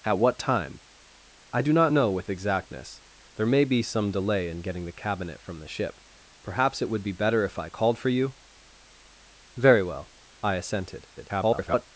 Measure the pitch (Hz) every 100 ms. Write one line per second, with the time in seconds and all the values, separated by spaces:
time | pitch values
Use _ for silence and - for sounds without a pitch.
0 | 110 98 123 117 - 120 73 - - -
1 | - - - - - 123 139 160 165 151
2 | 117 92 90 92 101 95 - 67 - -
3 | - - - - 110 135 139 123 113 113
4 | 104 95 98 101 87 85 90 90 87 -
5 | 107 95 87 - - 82 78 - 101 -
6 | - - - - - 95 135 - 101 107
7 | 101 87 107 113 98 - 80 - 113 117
8 | 131 127 135 - - - - - - -
9 | - - - - - - 131 117 90 71
10 | - - - - 104 92 - 104 95 -
11 | - - - 98 110 110 101 - -